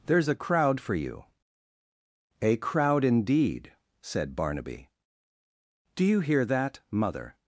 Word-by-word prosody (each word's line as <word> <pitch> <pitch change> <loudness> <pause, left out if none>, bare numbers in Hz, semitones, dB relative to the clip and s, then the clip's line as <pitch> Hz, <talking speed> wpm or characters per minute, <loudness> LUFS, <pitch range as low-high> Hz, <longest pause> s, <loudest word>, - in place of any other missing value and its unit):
There's 165 0 +3
a 150 - +2
crowd 145 -6 +2
for - - -3
you!' 65 -6 -7 1.2
'A 110 +2 +3
crowd 145 +2 +1
indeed!' 120 - +2 0.3
said 65 - -5
Barnaby. 75 -3 -6 1.1
'Do 185 - +1
you 205 +1 +4
hear 145 -5 +2
that, 135 +2 -2
mother! 105 -5 -3
135 Hz, 120 wpm, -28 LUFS, 105-150 Hz, 1.2 s, you